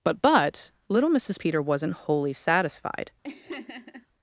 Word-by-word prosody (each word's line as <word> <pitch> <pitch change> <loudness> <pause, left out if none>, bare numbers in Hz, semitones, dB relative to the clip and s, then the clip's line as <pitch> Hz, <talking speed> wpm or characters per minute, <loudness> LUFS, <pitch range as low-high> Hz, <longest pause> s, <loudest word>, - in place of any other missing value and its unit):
But - - -1
but - - +3 0.2
little 240 +10 +3
Missus 245 - +1
Peter 160 -3 -1
wasn't 150 +1 -2
wholly 145 -2 -2
satisfied. 165 +3 -2
160 Hz, 115 wpm, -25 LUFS, 150-200 Hz, 0.2 s, but